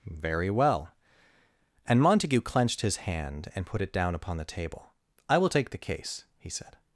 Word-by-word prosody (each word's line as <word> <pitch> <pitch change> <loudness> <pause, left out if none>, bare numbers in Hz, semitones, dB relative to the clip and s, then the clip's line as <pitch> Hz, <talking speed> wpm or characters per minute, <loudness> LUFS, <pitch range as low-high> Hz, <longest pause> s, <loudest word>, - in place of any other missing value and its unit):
"Very 80 +2 -3
well." 135 +8 +3 1.0
And 120 +1 +6
Montague 170 - +5
clenched 120 0 +1
his 105 -4 +1
hand, 75 -4 -7
and 95 -2 -4
put 110 +2 -5
it 95 - -4
down 90 -2 0
upon 85 0 -7
the 80 - -7
table. 80 -1 -9 0.4
"I - - +6
will 185 +2 +4
take 145 -7 +2
the - - -9
case," - - -7
he - - -15
said. - - -8
95 Hz, 180 wpm, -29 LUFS, 85-125 Hz, 1.0 s, And